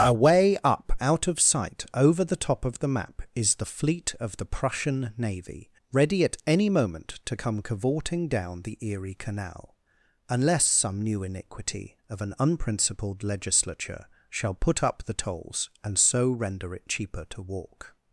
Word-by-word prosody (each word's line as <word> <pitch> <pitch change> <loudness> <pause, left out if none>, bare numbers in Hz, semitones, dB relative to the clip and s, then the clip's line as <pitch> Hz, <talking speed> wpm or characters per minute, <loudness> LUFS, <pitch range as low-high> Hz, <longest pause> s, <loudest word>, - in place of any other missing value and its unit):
Away 160 - +7
up 140 - +1
out 155 +8 +2
of 175 -4 -1
sight - - +4
over 160 +9 +5
the 180 -1 -3
top 135 -2 -1
of 125 -2 -4
the 150 - -2
map 135 -3 -4
is 115 -4 +4
the - - -6
fleet 160 +3 -2
of 115 -4 -7
the - - -8
Prussian 135 -3 -3
navy, 105 -7 -7 0.2
ready 150 +7 +4
at - - 0
any 195 +7 +4
moment 100 - -1
to - - -5
come 110 -3 -4
cavorting 150 - -3
down 90 -9 -4
the 110 +4 -11
Erie 100 -4 -7
Canal 100 -2 -10 0.5
(unless 140 +6 +4
some 100 +2 +4
new 105 -3 -3
iniquity 95 -1 -9
of 105 -1 -11
an 100 -1 -6
unprincipled 110 - 0
Legislature 100 -3 0 0.2
shall - - -3
put - - 0
up - - -1
the - - -8
tolls - - -4
and 100 -3 -3
so 125 +5 +6
render 95 -7 -5
it 90 - -13
cheaper - - -5
to - - -12
walk). 95 -2 -12
120 Hz, 160 wpm, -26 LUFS, 100-150 Hz, 0.5 s, Away